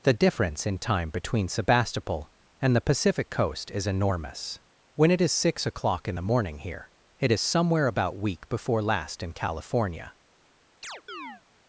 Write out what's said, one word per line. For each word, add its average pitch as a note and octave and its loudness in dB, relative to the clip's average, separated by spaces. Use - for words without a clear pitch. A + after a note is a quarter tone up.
The C3+ 6
difference A2 2
in G2 -2
time E2+ 0
between F#2+ -2
Sebastopol G2+ 0
and B2+ 4
the A#2 4
Pacific - 0
coast - -2
is G2 -4
enormous. F#2+ -2
When D#3+ 6
it F3+ 4
is E3+ 2
six - 0
o'clock A#2 -2
in G2 -2
the F2+ -4
morning F#2+ 0
here, - -10
it B2+ 2
is G2+ 4
somewhere E3 2
about G2 0
week G2+ -4
before A2+ 0
last G2+ -2
in E2+ -6
California. F2 -4